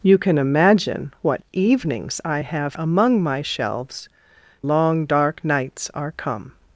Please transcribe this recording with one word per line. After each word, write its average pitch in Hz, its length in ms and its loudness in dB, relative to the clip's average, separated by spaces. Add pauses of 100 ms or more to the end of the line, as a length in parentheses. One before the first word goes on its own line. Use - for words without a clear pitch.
You 190 140 8
can 180 220 2
imagine 147 800 2
what - 220 -2 (100)
evenings 185 720 0
I 151 140 -2
have 147 400 -6
among 190 480 2
my 143 200 -2
shelves, 117 680 -6 (500)
long 160 460 0
dark 147 360 0
nights 139 520 -4
are 147 180 -8
come! 127 400 -8 (240)